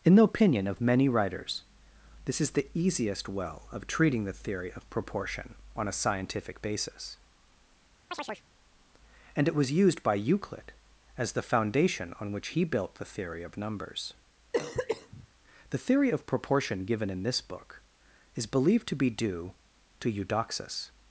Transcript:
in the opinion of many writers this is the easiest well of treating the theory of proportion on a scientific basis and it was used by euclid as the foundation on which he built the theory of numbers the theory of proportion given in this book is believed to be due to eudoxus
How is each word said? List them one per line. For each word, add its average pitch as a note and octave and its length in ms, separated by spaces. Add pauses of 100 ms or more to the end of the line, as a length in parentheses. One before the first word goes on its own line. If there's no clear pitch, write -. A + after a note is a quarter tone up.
in F3 120
the A3+ 80
opinion D#3 420
of G2 160
many B2 260
writers G2+ 540 (640)
this - 160
is D3 100
the - 220
easiest C#3+ 560
well F2+ 420
of G#2+ 140
treating C3+ 380
the F#2+ 100
theory F#2 380
of - 180
proportion - 680 (200)
on G#2+ 120
a F#2+ 100
scientific G2 640
basis - 560 (2250)
and C#3+ 140
it E3 60
was C#3 180
used F#3 320
by G#2+ 120
euclid C3+ 580 (420)
as A#2 160
the - 180
foundation A2 680
on G2+ 140
which G2+ 140
he - 180
built G#2+ 300
the - 140
theory E2+ 320
of E2+ 140
numbers G2+ 560 (1600)
the C3+ 80
theory C4+ 320
of D3 160
proportion B2 580
given G#2+ 240
in F#2 140
this B2 180
book - 400 (540)
is A#2 100
believed D3+ 440
to E3 60
be C3 140
due F#2 460 (440)
to A#2+ 120
eudoxus G#2 800 (180)